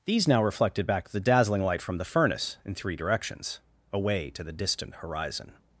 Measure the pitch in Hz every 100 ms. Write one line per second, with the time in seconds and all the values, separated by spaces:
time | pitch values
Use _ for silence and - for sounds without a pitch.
0 | - 226 170 120 107 - 107 - 92 95
1 | - 104 98 123 107 101 95 87 - 87
2 | 90 165 143 69 - - - 98 98 80
3 | 85 110 - - - - _ _ _ 101
4 | 101 98 71 - 80 78 98 - - -
5 | 82 78 78 - - - _ _